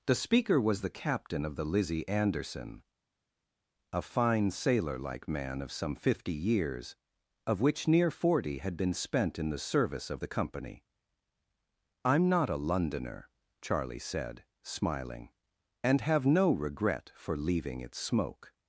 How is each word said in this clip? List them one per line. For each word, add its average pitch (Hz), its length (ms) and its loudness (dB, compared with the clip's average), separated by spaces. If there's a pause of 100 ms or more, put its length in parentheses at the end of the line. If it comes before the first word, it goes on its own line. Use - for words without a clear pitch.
The 127 80 4
speaker 226 440 4
was 107 220 2
the 92 80 -2
captain 95 560 -4
of 76 100 -4
the 76 100 -2
Lizzie 82 420 0
Anderson, 73 760 -2 (1120)
a 90 80 -2
fine 113 500 2
sailor 92 480 0
like 65 300 -8
man 67 320 -2
of 67 120 -6
some 76 220 -4
fifty - 380 -2
years, 76 640 -2 (500)
of 101 140 0
which 143 260 2
near 165 240 6
forty 117 520 0
had 87 180 -4
been 92 160 2
spent 98 460 -2
in 80 100 0
the 71 80 -4
service 71 540 -2
of 67 80 -4
the 69 100 -6
Company. 67 560 -6 (1200)
"I'm 147 240 4
not 175 220 2
a 78 80 0
Londoner," 71 720 -2 (320)
Charlie 65 420 -2
said, 60 400 -6 (200)
smiling, 65 680 -4 (500)
"and 131 200 2
have 143 240 0
no 170 260 6
regret 78 640 -2
for - 220 -4
leaving 76 420 0
its 62 180 -10
smoke. - 560 -2 (160)